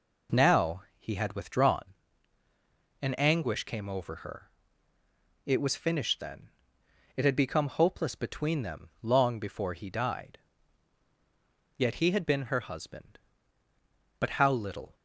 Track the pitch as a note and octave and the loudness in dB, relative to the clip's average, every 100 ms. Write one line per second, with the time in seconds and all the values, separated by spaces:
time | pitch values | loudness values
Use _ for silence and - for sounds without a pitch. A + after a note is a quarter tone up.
0 | _ _ _ A#2+ D3+ D3 E2 F#2+ - _ | _ _ _ 4 6 6 2 -2 -12 _
1 | - G2+ G#2 G2+ - - C3+ F2 - - | -6 -2 -2 -4 -4 4 4 4 -6 -20
2 | _ _ _ _ _ _ _ _ _ _ | _ _ _ _ _ _ _ _ _ _
3 | C3+ - D3 E3 C#3 G#2 - A2 G2+ F#2+ | -4 2 2 2 0 -4 -4 -6 -4 -6
4 | - E2 - - - _ _ _ _ _ | -6 -10 -10 -12 -16 _ _ _ _ _
5 | _ _ _ _ - B2+ C#3 - E3 E3 | _ _ _ _ -2 0 0 -2 -2 -2
6 | - - D2+ C#2+ - _ _ _ _ _ | -2 -4 -4 -10 -18 _ _ _ _ _
7 | _ - C3+ C3+ C3+ D#3 C#3+ - F3 - | _ 2 2 2 2 2 0 2 2 2
8 | C#3+ - A#2 - D3+ D#3+ G2+ D#2 E2+ _ | -6 -4 -8 -4 -2 -2 -4 -8 -14 _
9 | A2 C3 B2 A2+ G2 - F#2+ E2+ G2 G#2 | 2 4 4 0 -8 -4 -4 -4 -6 -4
10 | B2 C2 - - _ _ _ _ _ _ | -4 -4 -10 -20 _ _ _ _ _ _
11 | _ _ _ _ _ _ _ - B2 - | _ _ _ _ _ _ _ -2 -2 2
12 | E3+ G3+ D#3+ C#3 B2 B2+ - D#2+ - - | 2 2 0 -2 0 -4 -4 -12 -10 -14
13 | - - _ _ _ _ _ _ _ _ | -16 -20 _ _ _ _ _ _ _ _
14 | _ _ B2 - C#3 C3 G2+ D#2+ C2+ _ | _ _ -4 2 2 2 -2 -8 -12 _